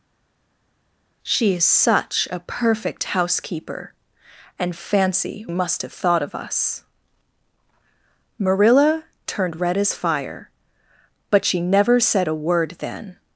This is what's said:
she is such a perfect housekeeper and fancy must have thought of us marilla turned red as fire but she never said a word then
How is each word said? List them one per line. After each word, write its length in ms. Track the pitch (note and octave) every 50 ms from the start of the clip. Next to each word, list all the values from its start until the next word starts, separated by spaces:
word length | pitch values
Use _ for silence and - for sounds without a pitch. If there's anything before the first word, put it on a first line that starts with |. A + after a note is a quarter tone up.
| _ _ _ _ _ _ _ _ _ _ _ _ _ _ _ _ _ _ _ _ _ _ _ _ _
she 300 | - - - A#3+ G3+ F#3
is 120 | E3+ -
such 600 | - - - - A#3+ G#3+ D#3+ - - - - - -
a 80 | F3+ F3
perfect 640 | - - - - A#3+ A3+ A3 A3 - E3+ - _ -
housekeeper 880 | - - F#3+ F3 F3 - - - - F3 D#3 - - - - - - _ _ _ _ _ _ _ - - - - - _
and 180 | - - F3+ E3
fancy 680 | - - - - G3 F#3+ F#3+ F3+ - - - D#3 - A3 -
must 320 | E3+ F#3 F3+ E3+ - -
have 120 | - - -
thought 280 | - - F3+ F3 E3
of 140 | D3 - -
us 480 | - - - - - - - - - _ _ _ _ _ _ _ _ _ _ _ _ _ _ _ _ _ _ _ _ _ _ _ _ _ _ _ _ _ _ _
marilla 680 | _ G3 F#3 F#3+ F#3+ G3+ A3+ B3 C#4 C#4+ D4+ D#4+ D#4+ D#4 _ _ _ _
turned 360 | - - - F#3+ F3 D#3+ D#3+
red 160 | F3+ F3 F3+
as 180 | G3 G3+ G3 -
fire 540 | - - E3+ D#3 C#3+ C3+ E2+ D#2+ - - _ _ _ _ _ _ _ _ _ _ _ _ _ _ _ _ _
but 160 | - G3 -
she 160 | - - F3
never 360 | E3+ F3+ F#3+ G3 G3+ A#3+ A#3+ B3
said 300 | - - - G3 F#3 F3
a 60 | D#3+
word 420 | D#3 D3+ E3 F3 E3+ E3 D#3 E3+ -
then 360 | D3 B2 G#2+ F2 - F#3+ F3 _ _ _ _